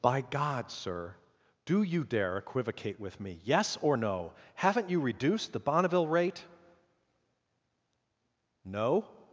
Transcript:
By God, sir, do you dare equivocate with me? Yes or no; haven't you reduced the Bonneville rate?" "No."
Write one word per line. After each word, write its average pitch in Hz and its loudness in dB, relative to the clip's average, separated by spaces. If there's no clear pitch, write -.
By 131 4
God, 143 -4
sir, 87 -8
do 196 2
you 170 0
dare 98 0
equivocate 107 -4
with 98 -10
me? 95 -10
Yes 156 0
or 147 4
no; 95 -2
haven't 196 2
you 180 2
reduced 139 0
the 117 -4
Bonneville 165 2
rate?" 175 0
"No." 113 -2